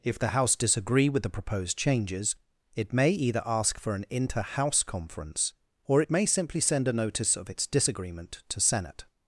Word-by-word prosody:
If 120 -2 -3
the - - -1
House 125 -2 +4
disagree 120 +4 +3
with 140 -1 -1
the - - -3
proposed 95 -2 -5
changes, 105 -7 0 0.4
it 110 +2 -5
may 135 +5 +4
either 120 - -1
ask 110 -2 0
for 110 - -4
an 100 0 -6
inter 125 -1 -3
house 140 +7 +2
conference, 80 -4 -4 0.3
or 140 +1 +4
it 155 0 +1
may 180 +6 +2
simply 180 -5 +1
send 140 -6 +3
a 130 - +2
notice 110 -3 +1
of - - -12
its - - -2
disagreement 85 -2 -2
to - - -5
Senate. - - +1
115 Hz, 190 wpm, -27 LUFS, 100-135 Hz, 0.4 s, House